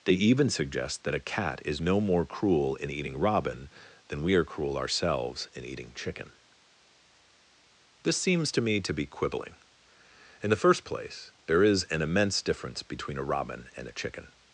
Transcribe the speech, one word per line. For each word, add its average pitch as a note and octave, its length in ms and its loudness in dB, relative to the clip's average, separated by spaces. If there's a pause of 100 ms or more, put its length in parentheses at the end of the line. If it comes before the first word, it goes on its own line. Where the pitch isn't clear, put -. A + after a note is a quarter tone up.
They F#2 100 4
even A#2 360 4
suggest C#2 540 -4
that D2 120 -2
a D2+ 40 -2
cat D#2+ 440 -4
is D2+ 180 -4
no F#2 200 2
more F2+ 240 2
cruel D2+ 520 2
in C#2+ 140 -6
eating C#2 280 -6
robin C#2+ 500 0 (400)
than D2 160 -4
we F#2 100 4
are E2+ 120 6
cruel C#2 320 -4
ourselves C2 760 -2
in C2 120 -10
eating B1 280 -12
chicken. - 380 -10 (1700)
This E3 120 2
seems E3+ 360 2
to C3 100 2
me G#2+ 180 2
to F2 140 -4
be D2 120 -2
quibbling. - 500 -4 (840)
In G#2+ 80 -2
the G#2+ 60 6
first - 300 4
place, - 460 -10 (160)
there E2+ 140 6
is G2+ 220 6
an D#2+ 160 -2
immense G2 420 2
difference C2+ 400 -4
between C2+ 360 -8
a C#2 60 -4
robin C2 520 -4
and A#1+ 120 -10
a A1+ 40 -12
chicken. - 400 -10 (220)